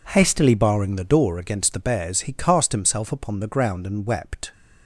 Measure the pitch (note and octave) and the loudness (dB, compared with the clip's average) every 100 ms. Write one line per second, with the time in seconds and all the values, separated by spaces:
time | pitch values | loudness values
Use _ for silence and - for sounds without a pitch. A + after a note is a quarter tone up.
0 | - G3 F#3 - C#3+ A2 A2 G#2 G2 G2 | 2 4 4 4 4 6 4 2 -2 -4
1 | F2+ D3+ A2+ E2+ F2 G2+ - - B2+ A#2 | 2 2 2 -2 -6 -4 -2 -2 -2 -2
2 | E2+ F#2+ - - - F3 - A2 F#2 G#2+ | -2 -6 -6 -4 2 2 2 0 -2 -2
3 | A2 C#3 - G#2 G#2+ C3+ A#2 F#2 F#2 G#2 | -6 -8 -6 -8 -4 0 0 -2 -6 -6
4 | G2+ G#2+ - - - _ _ _ | -2 -4 -4 -12 -12 _ _ _